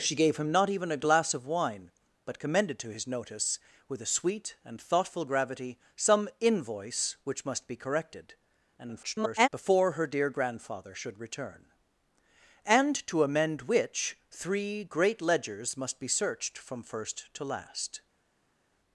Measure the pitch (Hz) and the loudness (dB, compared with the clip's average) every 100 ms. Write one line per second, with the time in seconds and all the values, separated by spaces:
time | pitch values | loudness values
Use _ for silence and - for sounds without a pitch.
0 | - 139 160 147 151 175 196 196 175 147 | -2 4 4 4 2 4 4 0 -2 -2
1 | 151 160 156 139 127 170 147 101 90 _ | 4 4 4 -4 -2 0 0 -4 -16 _
2 | _ _ - - 147 170 202 123 117 107 | _ _ -12 -6 0 0 0 -4 -8 -8
3 | 127 127 110 107 - - _ _ _ 127 | -6 -6 -6 -4 -4 -4 _ _ _ -8
4 | 110 - 175 208 - - 123 117 - 175 | -2 0 0 -2 -10 -14 -14 -14 2 2
5 | 185 175 143 135 131 131 127 120 _ - | 2 -6 -2 0 0 -6 -10 -12 _ 0
6 | - 208 208 _ 226 214 117 104 104 - | 4 6 4 _ 2 2 0 -8 -6 -4
7 | - - - 131 139 120 - 120 131 151 | -4 -4 -6 -4 -4 -6 -6 -8 -2 -2
8 | 160 95 80 - _ _ _ _ 123 113 | -2 -16 -18 -20 _ _ _ _ -12 -10
9 | - - 214 220 262 - - 185 185 156 | -8 -4 -2 2 2 2 4 6 6 2
10 | 156 143 143 139 127 113 - 101 98 95 | -2 0 0 0 -2 -4 -10 -10 -10 -10
11 | 127 101 113 - 120 85 _ _ _ _ | -10 -10 -12 -10 -10 -12 _ _ _ _
12 | _ _ _ _ _ _ - 233 285 277 | _ _ _ _ _ _ 4 6 6 0
13 | - 165 139 147 156 151 127 220 120 - | 0 2 4 4 2 0 2 2 2 -4
14 | - - _ - 170 202 202 208 190 151 | -8 -8 _ -10 -2 -2 -2 -6 -6 2
15 | 196 220 165 165 120 101 120 - 131 - | 2 2 2 2 0 -8 -8 -6 -6 -6
16 | 127 - 196 117 - - - 123 110 110 | -2 0 0 -2 -8 -10 -10 -10 -8 -8
17 | 107 - - - 139 113 - - - - | -8 -10 -14 -10 -6 -6 -6 -10 -8 -10
18 | _ _ _ _ _ _ _ _ _ | _ _ _ _ _ _ _ _ _